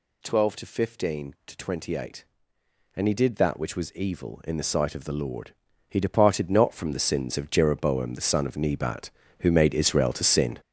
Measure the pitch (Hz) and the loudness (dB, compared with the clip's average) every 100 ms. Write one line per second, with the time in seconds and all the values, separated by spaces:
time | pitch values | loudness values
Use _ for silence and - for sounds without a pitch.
0 | _ _ - 113 107 - 101 - 113 - | _ _ -2 0 0 -2 -10 -4 -4 -2
1 | 90 76 71 - - - - 87 - 78 | -4 -4 -8 -14 -20 -12 -6 -6 -4 -6
2 | 62 - _ _ _ _ _ _ _ - | -6 -14 _ _ _ _ _ _ _ -2
3 | 104 104 127 104 90 - 80 - 82 82 | -2 2 0 2 0 0 -6 -6 -8 -6
4 | 95 82 58 - - 80 71 80 73 71 | -6 -6 -10 -10 -6 -4 -2 0 -2 -4
5 | 69 73 71 60 - _ _ _ _ 98 | -6 -4 -4 -8 -12 _ _ _ _ -2
6 | 92 - 104 98 87 101 120 - 80 71 | 0 6 6 4 2 4 4 0 -6 -4
7 | - 73 64 73 71 - 78 73 76 65 | -2 -2 -2 -6 0 2 4 2 0 -2
8 | 62 65 - 78 69 73 76 71 62 55 | -4 -6 -2 0 -2 -2 -2 -2 -4 -6
9 | - _ _ _ 90 85 78 69 78 76 | -12 _ _ _ 4 6 4 4 2 2
10 | 64 - - - 64 57 _ | 2 0 2 2 0 -4 _